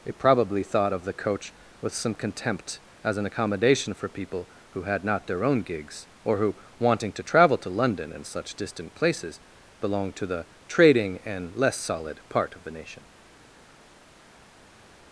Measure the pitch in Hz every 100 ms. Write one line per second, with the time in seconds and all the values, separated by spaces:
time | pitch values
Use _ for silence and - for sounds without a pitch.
0 | - - 131 127 101 101 95 110 101 95
1 | 92 - 110 101 - - - - 107 -
2 | 117 104 107 - 127 92 - - - -
3 | 110 101 101 - 107 101 117 139 - 95
4 | 98 - 92 92 87 - - 95 90 98
5 | 98 98 - 90 120 131 90 80 73 -
6 | - - 110 104 104 - - - 120 113
7 | 104 - - 156 170 117 98 95 127 87
8 | 78 78 73 87 - - 101 - 80 -
9 | 170 - 85 - - - - - 104 101
10 | 95 - 95 87 - - - - 165 123
11 | 98 90 110 95 87 104 131 - - 85
12 | 78 76 - 117 87 - 80 80 78 -
13 | - - - - - - - - - -
14 | - - - - - - - - - -
15 | -